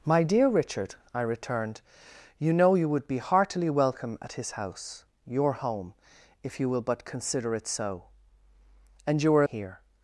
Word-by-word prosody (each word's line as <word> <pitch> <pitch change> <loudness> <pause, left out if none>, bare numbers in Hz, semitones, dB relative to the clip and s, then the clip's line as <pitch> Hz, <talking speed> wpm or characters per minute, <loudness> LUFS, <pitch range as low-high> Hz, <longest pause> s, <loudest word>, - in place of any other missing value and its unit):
"My 165 +2 +5
dear 220 +11 +5
Richard," 155 - 0 0.2
I 120 - -2
returned, 115 -1 -4 0.6
"you 160 +2 +2
know 180 +2 +7
you 165 -5 +3
would 145 -1 -1
be 130 -2 -2
heartily 180 - +2
welcome 130 -5 0
at - - -12
his - - -6
house - - -9 0.2
your 140 +3 +1
home, 110 -8 -6 0.5
if - - -10
you 130 -2 0
will 125 -1 0
but 120 +1 -3
consider 125 -1 -3
it 110 0 -5
so; 100 -6 -4 1.0
and 150 0 +1
you 155 0 +5
are 145 - +7
here!" 105 -9 -4
130 Hz, 165 wpm, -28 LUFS, 115-155 Hz, 1.0 s, know